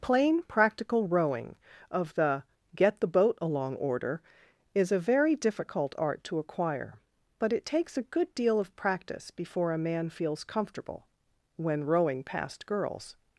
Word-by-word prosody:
Plain 295 +6 +4
practical 220 - +3
rowing 155 -9 +1 0.4
of 180 -2 -2
the 145 -4 +2 0.3
get 200 +4 +5
the - - +3
boat 185 +6 +5
along 140 -5 -2
order 140 +4 -3 0.5
is 195 -1 +3
a 195 - +5
very 280 - +4
difficult 170 - -2
art 155 -2 -2
to 180 -6 -4
acquire, 155 - -4 0.4
but 225 +1 +1
it 230 - 0
takes 315 -1 -1
a - - +1
good 340 +8 -2
deal 230 -4 +3
of 195 -2 -3
practice 190 -2 -3
before 175 0 -2
a 160 - -1
man 165 0 -1
feels 160 -2 -4
comfortable, 215 -2 -6 0.5
when 155 -3 -1
rowing 150 -4 +2
past - - -7
girls. 205 -2 -4
175 Hz, 150 wpm, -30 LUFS, 155-220 Hz, 0.5 s, get